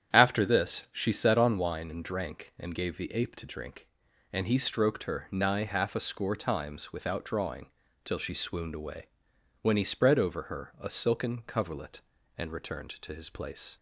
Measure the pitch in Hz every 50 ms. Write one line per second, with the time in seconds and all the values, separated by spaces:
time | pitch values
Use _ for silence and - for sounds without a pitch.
0 | _ _ - 113 123 120 - - 101 98 120 98 85 - - - - _ _ -
1 | - 117 104 - - 113 110 117 120 120 110 92 87 87 82 80 80 80 78 85
2 | 80 - 92 92 92 76 71 - - - _ - - 87 82 92 90 87 78 -
3 | 90 - - 113 120 - - - - 69 - - 60 65 - - - _ _ _
4 | _ _ _ _ _ _ - 92 90 95 123 131 - - - 120 107 107 110 -
5 | - - 80 71 - - - 95 98 98 101 104 107 107 101 95 98 - - 110
6 | - - - - 101 95 107 - - - 110 82 73 73 76 73 - - - -
7 | - 90 92 - - - 113 107 95 82 62 67 71 - _ _ _ _ _ _
8 | _ - 101 87 - - 87 - - - - 85 85 82 76 78 78 73 73 -
9 | - _ _ _ _ _ _ _ _ _ _ _ - 110 107 104 98 - - -
10 | 127 131 151 139 98 87 80 82 - - 85 71 67 - - - 78 - - -
11 | - 117 117 - - 120 120 117 113 - - 120 101 85 78 69 76 - - -
12 | _ _ _ _ _ _ _ - 82 80 80 78 - - 80 71 67 67 - -
13 | - - 78 80 80 - - - 78 69 71 - - - - _